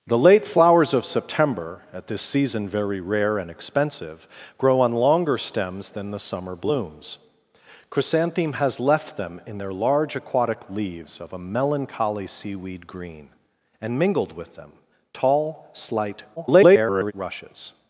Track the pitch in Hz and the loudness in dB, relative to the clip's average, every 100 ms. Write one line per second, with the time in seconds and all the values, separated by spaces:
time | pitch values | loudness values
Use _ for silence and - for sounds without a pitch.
0 | - 117 160 208 208 175 170 170 156 131 | 0 4 8 6 6 4 6 6 4 0
1 | - 120 - - 151 104 82 92 - 92 | 0 -4 -4 0 0 0 -8 -14 -14 -16
2 | - 104 - 139 135 110 101 104 104 98 | -10 -8 -2 -2 0 -2 -4 -4 -2 -4
3 | 87 104 104 107 85 82 - 139 147 - | -2 0 0 -2 -6 -12 -4 -2 -2 -4
4 | 82 80 - - - _ 131 131 123 117 | -12 -14 -20 -20 -20 _ 2 4 4 4
5 | 127 165 165 120 - 113 92 95 95 104 | 4 4 2 -2 -2 -4 -4 -8 -10 -10
6 | 101 104 - 95 92 90 - 147 90 76 | -8 -8 -6 -6 -8 -6 -2 -2 -4 -12
7 | - - _ _ _ _ _ - _ - | -18 -18 _ _ _ _ _ -20 _ -4
8 | - 160 170 170 160 123 139 - 131 151 | 0 0 0 -2 -2 0 -2 0 2 2
9 | - - 87 87 - 101 98 95 117 143 | -2 -10 -10 -10 -14 -10 -8 -2 0 0
10 | 156 131 - 131 117 110 - 101 101 85 | -2 -6 -4 0 0 -4 -8 -6 -6 -8
11 | 82 - 82 92 90 113 143 147 131 - | -14 -16 -14 -12 -6 -2 -2 -2 -6 -4
12 | 107 104 95 - 104 98 92 92 87 92 | -2 -2 -8 -10 -10 -10 -10 -12 -14 -14
13 | 87 78 71 _ _ _ _ _ 110 123 | -14 -14 -20 _ _ _ _ _ -6 0
14 | 185 160 92 80 82 - 76 _ _ _ | 0 0 -4 -8 -14 -16 -20 _ _ _
15 | _ - 131 143 156 156 - - - 113 | _ -2 0 2 -2 -8 -16 -14 -6 -4
16 | 104 101 - - 165 165 175 202 - 98 | -4 -8 -16 -10 4 8 10 8 6 0
17 | 104 98 90 - - - - _ | -2 -4 -10 -10 -18 -18 -18 _